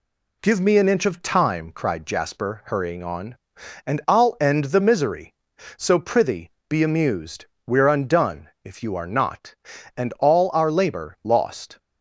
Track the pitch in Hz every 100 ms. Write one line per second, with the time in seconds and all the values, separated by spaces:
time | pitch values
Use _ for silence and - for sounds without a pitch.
0 | _ _ _ _ 196 214 190 208 196 196
1 | 202 175 - 190 139 87 82 - 104 82
2 | 78 90 80 - 101 107 - 104 87 87
3 | 87 87 104 127 _ _ - - - 151
4 | - 202 240 - 143 147 139 185 196 220
5 | 127 78 - _ _ _ - - - 180
6 | - 247 156 90 85 _ _ 156 156 160
7 | 151 95 - - - _ - 127 139 147
8 | 131 170 120 73 80 _ 107 - 113 90
9 | 87 120 110 - - _ - - - -
10 | 123 - 143 170 180 160 160 160 190 90
11 | 78 - 104 117 - - - - _ _